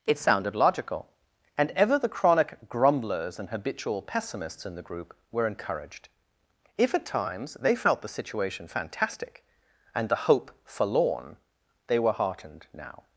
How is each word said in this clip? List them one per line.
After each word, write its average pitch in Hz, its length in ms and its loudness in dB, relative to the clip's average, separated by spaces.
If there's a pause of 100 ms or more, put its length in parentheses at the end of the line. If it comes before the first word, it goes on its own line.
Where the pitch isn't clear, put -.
It - 100 4
sounded 101 380 2
logical 123 520 2 (500)
and 147 140 2
ever 214 280 4
the 240 100 0
chronic 165 480 4 (120)
grumblers 113 720 2
and 98 100 -8
habitual 110 520 -4
pessimists - 640 -8
in 90 100 -8
the 87 60 -8
group 85 320 -10 (180)
were 117 160 0
encouraged. 85 640 -8 (680)
If 247 180 4
at 339 100 -2
times 98 540 -4
they 208 160 2
felt 180 260 2
the - 80 -8
situation 95 580 -4
fantastic - 760 -6 (520)
and 113 140 0
the 110 60 2
hope - 360 2 (140)
forlorn, 98 720 -2 (500)
they 120 120 2
were 113 140 4
heartened 90 600 -4
now. - 300 -14 (120)